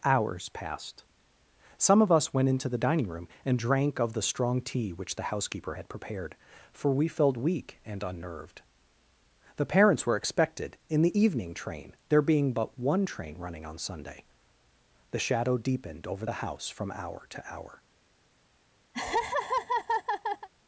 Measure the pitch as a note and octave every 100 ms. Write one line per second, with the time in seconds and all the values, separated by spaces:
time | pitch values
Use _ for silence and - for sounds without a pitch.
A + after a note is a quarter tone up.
0 | C#3+ C3 G#2+ F#2 - - E2 D2+ - -
1 | _ _ _ _ _ _ - - - G#3
2 | G#3 E3 - C3 C3+ C3 B2+ A#2+ B2 E3
3 | G2+ E2+ F2+ - C3 B2 A#2 C3+ C#3+ C#3
4 | A#2 A2+ - - B2 B2+ B2 C3 G#2+ E2+
5 | F#2+ - - G#2+ - F#2 - D2+ - -
6 | - G2+ E2 - - - - - D3 C3+
7 | D#3+ - C#3+ B2+ C#3+ E3 - - - G2+
8 | F#2+ F2+ F2+ D#2+ - - _ _ _ _
9 | _ _ _ _ - - C#3 F3+ G#3+ D3
10 | - G#2+ - - D#3+ - D2 - _ D#3
11 | E3+ G3+ G#3+ D3 F2 E2+ - D#2 D2 -
12 | _ D3+ D3 D3+ C#3 A#2+ A2 - B2+ F#3
13 | G3 - D#2 E2 E2+ D#2+ D#2+ D#2+ - E2
14 | C#2+ - _ _ _ _ _ _ _ _
15 | _ A#2 - A#2+ B2 B2+ A2 C3 E2+ D#2+
16 | F2+ F#2+ A2+ - G2+ D2+ - - G2 G2+
17 | F2 E2+ - - - E2 - - _ _
18 | _ _ _ _ _ _ _ _ _ -
19 | - A4+ - C#5 - B4 - A#4+ - A4
20 | - G#4 A4 G4+ G4 _